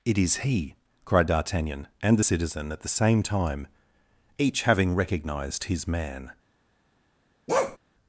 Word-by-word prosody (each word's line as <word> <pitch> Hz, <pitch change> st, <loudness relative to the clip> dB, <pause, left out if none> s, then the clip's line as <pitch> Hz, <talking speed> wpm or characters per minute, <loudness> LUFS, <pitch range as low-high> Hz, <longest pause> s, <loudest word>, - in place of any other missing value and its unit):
"It 115 Hz, -3 st, 0 dB
is 90 Hz, -4 st, +4 dB
he!" 115 Hz, -, -2 dB, 0.3 s
cried -, -, +4 dB
D'Artagnan 75 Hz, -4 st, -2 dB
and 110 Hz, +2 st, +5 dB
the 110 Hz, -, +3 dB
citizen 80 Hz, -7 st, 0 dB
at -, -, -11 dB
the -, -, -9 dB
same 110 Hz, -1 st, +4 dB
time, 80 Hz, -10 st, -2 dB, 0.7 s
each 140 Hz, -2 st, +1 dB
having 95 Hz, -6 st, +4 dB
recognized 75 Hz, -7 st, -3 dB
his 85 Hz, -5 st, -4 dB
man. 75 Hz, -6 st, -6 dB
85 Hz, 125 wpm, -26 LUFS, 75-105 Hz, 0.7 s, and